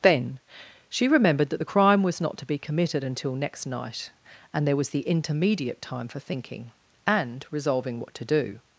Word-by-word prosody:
Then, 135 -8 +5 0.5
she 250 - +2
remembered 170 - +5
that - - -4
the 160 - -2
crime 200 +3 +6
was 180 -3 0
not 155 -3 -3
to - - -11
be 150 - -2
committed 155 0 -1
until 130 0 -4
next 140 +2 -5
night, 125 -2 -7 0.4
and 150 -1 0
there 140 - +4
was 140 -1 -1
the 145 0 -3
intermediate 165 - 0
time 125 -2 -7
for 140 - -10
thinking, 120 -4 -9 0.3
and 145 - +1
resolving 130 -5 -2
what - - -12
to 120 - -9
do. 120 -6 0
145 Hz, 185 wpm, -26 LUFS, 130-165 Hz, 0.5 s, crime